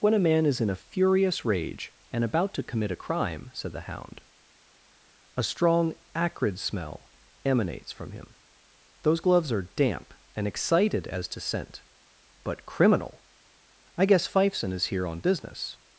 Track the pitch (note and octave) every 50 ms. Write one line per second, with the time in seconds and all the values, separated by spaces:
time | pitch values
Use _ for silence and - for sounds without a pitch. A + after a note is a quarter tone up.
0 | - G#3 A3 G#3 F3+ E3 D#3+ D#3+ D#3+ D3+ C3 - A#2 G#2 F#2+ - - - - F#3
1 | F#3 F#3+ F#3+ F#3+ F#3+ F#3 - - - A#2 G2+ F2+ D#2+ D2 - - - - _ _
2 | _ _ - A#2 A#2+ A2 - D#3+ F#3 G3 - - B2 - - A2+ G#2+ G2 F2+ -
3 | - - E3 E3+ B2+ F2 E2 E2+ - B2+ - - - F2 F2+ E2 F2 - E2 B1
4 | - - - - - _ _ _ _ _ _ _ _ _ _ _ _ _ _ _
5 | _ _ _ _ _ _ _ - A#2 - - - F3 E3+ E3 E3+ E3+ E3 - -
6 | _ _ _ D#3+ F3 E3 - - B2+ G#2 F#2 F#2+ - - - F#2+ E2 D2+ - -
7 | - _ _ _ _ _ _ _ _ C3+ C3 B2 G#2 F2 C2 - - - - -
8 | E2 - G2 - - - - _ _ _ _ _ _ _ _ _ _ _ _ _
9 | - D3+ E3 D#3+ - F#3 F3+ F3 E3 C#3+ A#2+ G2+ F2+ - - - C#3+ B2 F2 -
10 | - - - _ _ _ _ G#2+ G#2 G#2 - - - - E3 E3+ G#3 G#3+ - G2
11 | E2+ - - F#2 F2+ - - - - - - G2 - - - - - _ _ _
12 | _ _ _ _ _ _ _ _ - - - - - - - - E3 A3 F#3+ A#2+
13 | - - - - _ _ _ _ _ _ _ _ _ _ _ _ _ _ _ -
14 | F#3+ F#3+ G3+ E3+ - - - F#3+ G3 G3+ - - - F#2 F#2 F2+ - - F#2+ F#2
15 | F#2 E2+ E2 E2+ - F3 F#3+ - - - - - - - - _ _ _ _